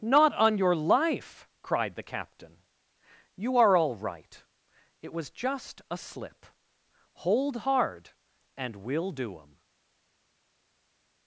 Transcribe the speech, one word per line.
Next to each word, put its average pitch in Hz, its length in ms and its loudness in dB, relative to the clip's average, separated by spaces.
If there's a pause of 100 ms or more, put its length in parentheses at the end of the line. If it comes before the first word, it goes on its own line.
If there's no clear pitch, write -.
"Not 269 320 6
on 220 240 2
your 185 180 4
life!" 220 720 0 (140)
cried 113 340 -2
the 110 80 -8
captain. 85 580 -12 (760)
"You 247 220 -2
are 214 200 6
all 151 180 2
right. 92 480 -8 (580)
It 151 120 -12
was 160 180 -6
just - 520 -8 (100)
a 180 60 -4
slip. - 480 -12 (720)
Hold 247 420 -2
hard 190 540 -2 (440)
and 123 220 -8
we'll 143 340 -4
do 117 280 -8
'em." 73 200 -20 (1700)